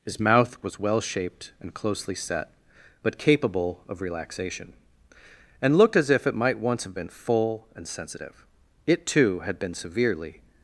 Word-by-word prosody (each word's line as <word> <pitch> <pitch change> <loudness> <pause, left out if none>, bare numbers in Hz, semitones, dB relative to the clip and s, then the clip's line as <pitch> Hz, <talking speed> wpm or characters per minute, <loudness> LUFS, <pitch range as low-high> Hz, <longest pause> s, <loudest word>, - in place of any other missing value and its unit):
His - - -8
mouth 120 +3 +5
was - - -8
well 105 +2 +1
shaped 100 -4 -6
and - - -13
closely - - -4
set, - - -5 0.5
but - - -2
capable 95 - +2
of 100 -2 -10
relaxation 90 0 -7 0.9
and 140 +4 +5
looked 220 +1 +8
as 155 -6 +5
if 140 -1 +4
it 140 - +2
might 125 +3 +1
once 120 +2 -2
have 95 -1 -14
been 85 -1 -8
full 110 -1 -1
and 85 - -14
sensitive. - - -11 0.4
It 170 +1 +2
too 100 - +4
had 85 +1 -6
been 95 -3 -5
severely 90 -4 -3
110 Hz, 165 wpm, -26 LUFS, 90-125 Hz, 0.9 s, looked